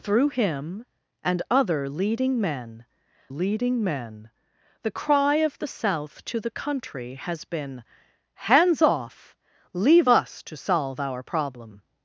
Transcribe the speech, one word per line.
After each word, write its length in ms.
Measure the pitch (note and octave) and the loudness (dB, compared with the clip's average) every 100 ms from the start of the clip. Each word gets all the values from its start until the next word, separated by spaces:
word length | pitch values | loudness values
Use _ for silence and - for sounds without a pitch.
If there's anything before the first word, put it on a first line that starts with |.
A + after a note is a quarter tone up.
Through 280 | - G#3+ C#4 | 2 2 2
him 540 | B3+ G3+ C#3 D3+ G3 - _ _ _ | 0 0 -2 -6 -10 -14 _ _ _
and 200 | D#3 F3+ - | -2 -2 0
other 360 | B3+ G#3+ D3+ C#3 | 0 2 0 -2
leading 540 | D3 G3+ A3+ C4 B3+ | -2 -2 0 0 0
men 440 | F#3 C3+ A#2 A2+ - _ _ _ _ | -2 -2 -8 -14 -20 _ _ _ _
leading 560 | C#3 F#3+ G#3 B3 B3 | -4 -2 0 0 0
men 460 | G3+ C#3 A#2 G#2+ A2 _ _ _ _ _ | -2 -2 -6 -12 -18 _ _ _ _ _
the 100 | A3+ | -8
cry 440 | - - C#4+ C#4+ D4+ | -6 2 4 4 2
of 220 | D#4 _ | 0 _
the 80 | D4 | -10
South 540 | - G#3+ D#3+ D3 - - | -4 -2 -2 -4 -12 -6
to 160 | A#3 | -4
the 80 | - | -4
country 640 | - - C#4+ - C3+ B2 | -6 -4 -6 -6 -10 -10
has 320 | C3 - E3 - | -8 -8 -8 -6
been 380 | E3 C#3 B2+ - _ _ _ _ _ - | -6 -6 -10 -14 _ _ _ _ _ 4
"Hands 320 | C4 F4+ D#4+ | 4 6 4
off! 520 | D4 D3+ A#2 - - _ _ _ _ | 4 2 -4 -14 -20 _ _ _ _
Leave 380 | F3 A3 E4+ B3 | 0 6 6 8
us 340 | A3 C3+ - | 4 2 -16
to 140 | - D3 | -16 -10
solve 440 | - F3 C#3 C3 | 0 0 0 -4
our 220 | C#3 B2+ | -4 -6
problem." 640 | - E3 C#3+ B2+ A2+ G#2 _ _ | -4 -4 -4 -6 -16 -18 _ _